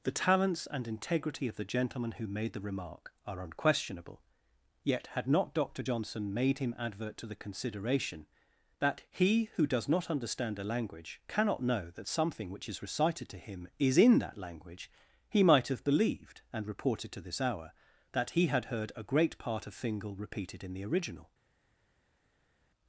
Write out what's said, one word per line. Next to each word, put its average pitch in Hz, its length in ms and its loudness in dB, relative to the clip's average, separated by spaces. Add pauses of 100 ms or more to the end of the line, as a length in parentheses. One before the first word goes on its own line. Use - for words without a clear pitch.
The 131 80 0
talents 190 600 2
and 127 160 -4
integrity 143 600 -2
of 107 100 -4
the 104 80 -4
gentleman 120 480 -2
who 113 120 -6
made 107 280 -4
the 104 80 -6
remark, 95 520 -6 (140)
are 92 140 -6
unquestionable; - 840 -2 (600)
yet, 127 300 0
had - 140 -4
not 147 260 2
Doctor 135 300 -2
Johnson 110 520 -2
made 127 260 2
him 120 200 0
advert 107 380 -6
to 120 100 -10
the 104 80 -8
consideration, 104 880 -4 (540)
that 143 320 0
he 214 440 4
who 151 120 4
does 123 220 0
not 170 200 2
understand 120 480 -2
a 98 60 -4
language, 104 640 -4
cannot - 340 0
know 110 300 0
that 101 160 -10
something 160 420 -2
which 98 200 -8
is 98 120 -8
recited 151 460 -2
to 95 120 -12
him 90 280 -10 (100)
is 131 200 4
in 214 220 10
that - 180 -2
language, 87 520 -12 (400)
he 202 140 6
might 151 240 8
have 131 160 -2
believed, 160 600 2 (100)
and 110 120 -4
reported 107 460 -2
to - 80 -10
this 87 220 -8
hour, 90 320 -2 (400)
that 120 180 -2
he 175 160 4
had 127 200 0
'heard 110 280 -4
a 113 80 -8
great 151 340 2
part - 300 -4
of 101 80 -12
Fingal 104 400 -4
repeated 101 480 -8
in 92 100 -6
the 95 120 -6
original'. 104 440 -4 (1600)